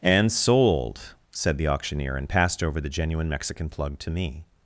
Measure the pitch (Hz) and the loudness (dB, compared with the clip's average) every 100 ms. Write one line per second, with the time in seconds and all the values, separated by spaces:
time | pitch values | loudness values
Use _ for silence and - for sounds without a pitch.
0 | 90 95 110 - - 127 123 76 58 - | 4 4 4 2 4 6 6 4 -2 -8
1 | - - _ - - 73 78 71 - 76 | -18 -20 _ -4 -2 0 0 0 -2 -4
2 | 67 67 69 90 90 - 82 76 73 76 | -4 -4 0 2 2 2 -2 -2 -4 -4
3 | 80 80 80 71 - - 80 - 73 71 | -2 -2 -2 -4 -6 -8 -8 -4 -6 -6
4 | - 82 90 73 - _ | -6 -4 -4 -8 -16 _